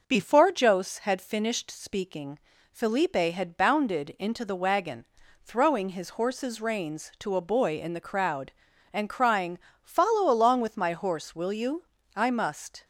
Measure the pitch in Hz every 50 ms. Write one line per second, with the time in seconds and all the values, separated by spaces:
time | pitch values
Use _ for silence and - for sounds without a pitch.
0 | _ _ 269 202 - - - 294 320 392 359 - 262 226 196 185 185 - - -
1 | - 214 190 190 - - - 214 214 226 233 - - - - - - - - 196
2 | 185 _ - 156 143 139 143 _ _ _ _ _ _ _ _ - 240 220 220 269
3 | 339 349 - 202 170 170 170 190 190 170 170 - 185 214 269 311 285 214 185 147
4 | 143 143 - _ 185 214 226 - 240 196 196 180 180 190 196 202 180 165 123 113
5 | - _ _ - - - - _ _ - - 226 269 320 285 214 190 190 175 196
6 | 170 - - - 226 254 254 - - 254 226 214 214 226 220 208 175 151 151 156
7 | - - - _ - 214 190 185 175 170 208 262 240 170 156 - - 165 170 170
8 | - - - 196 190 175 151 135 135 - _ _ _ _ _ _ _ _ - 208
9 | 208 202 - - 254 240 220 196 180 170 180 - _ - _ _ _ - - -
10 | 349 440 453 427 381 320 240 220 226 240 254 254 233 214 - 214 185 170 170 165
11 | - 190 170 151 - - - 165 170 185 208 220 233 254 294 349 _ _ _ _
12 | _ _ _ 190 220 254 247 226 196 151 147 - - - - - _